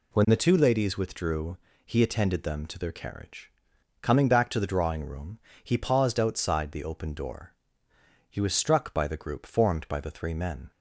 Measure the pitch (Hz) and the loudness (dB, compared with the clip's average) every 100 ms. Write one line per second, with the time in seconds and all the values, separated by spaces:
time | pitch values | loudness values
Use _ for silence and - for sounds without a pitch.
0 | _ - 107 110 165 180 139 107 104 95 | _ 2 4 4 4 6 4 2 0 -2
1 | 92 - 85 80 80 92 _ _ _ 117 | -6 -4 -4 -2 -4 -10 _ _ _ 2
2 | 113 - 98 87 78 76 76 - 85 - | 2 2 0 0 -2 -6 -8 -6 -8 -6
3 | 65 - - - - _ _ _ _ _ | -12 -12 -18 -20 -20 _ _ _ _ _
4 | - 127 135 120 120 113 98 92 82 80 | 2 4 6 4 4 -2 0 0 0 -2
5 | 71 69 76 110 _ - - 120 - 131 | -6 -10 -12 -14 _ -20 -4 -4 2 2
6 | 131 117 110 107 - 78 76 76 80 78 | 2 2 0 -2 -2 -2 -2 -6 -8 -6
7 | 80 73 67 - - _ _ _ _ _ | -6 -6 -8 -8 -16 _ _ _ _ _
8 | _ _ _ - 101 - - 156 - - | _ _ _ -4 -2 -2 2 0 2 -4
9 | 73 76 - 71 - - 110 82 71 73 | -2 -4 -8 -10 -4 2 2 2 -4 -6
10 | 80 - 82 80 90 67 62 _ | -6 -8 -6 -4 -4 -6 -14 _